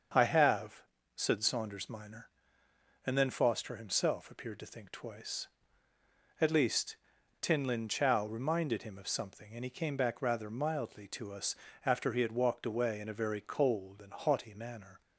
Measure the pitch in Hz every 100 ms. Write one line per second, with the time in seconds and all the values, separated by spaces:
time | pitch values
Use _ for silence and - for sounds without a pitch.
0 | _ 131 120 160 147 104 110 - _ _
1 | _ - - 107 107 123 110 101 - 110
2 | 104 113 - _ _ _ _ _ _ _
3 | - 135 135 - 123 113 - 107 110 -
4 | 165 101 - - 117 104 104 117 101 -
5 | 117 104 - - - _ _ _ _ _
6 | _ _ _ _ 156 160 117 - - -
7 | _ _ _ _ - 151 131 120 113 -
8 | 139 113 107 113 139 170 151 110 110 95
9 | 98 - 101 - 104 117 127 - 160 139
10 | 123 - 127 117 107 117 151 156 117 -
11 | 101 - 104 101 - - - - 135 123
12 | 135 117 113 117 123 - 120 110 120 104
13 | 107 104 110 104 - - 139 107 95 98
14 | 101 - - 139 113 101 120 117 95 95
15 | _